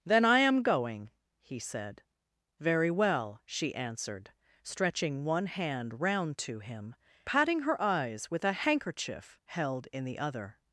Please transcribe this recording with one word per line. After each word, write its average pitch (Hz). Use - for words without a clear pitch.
"Then 220
I 240
am 269
going," 117
he -
said. 104
"Very 165
well," 165
she -
answered, 113
stretching 156
one 165
hand 131
round 180
to 117
him, 107
patting 302
her 285
eyes 147
with 170
a 196
handkerchief -
held 131
in 135
the 127
other. 120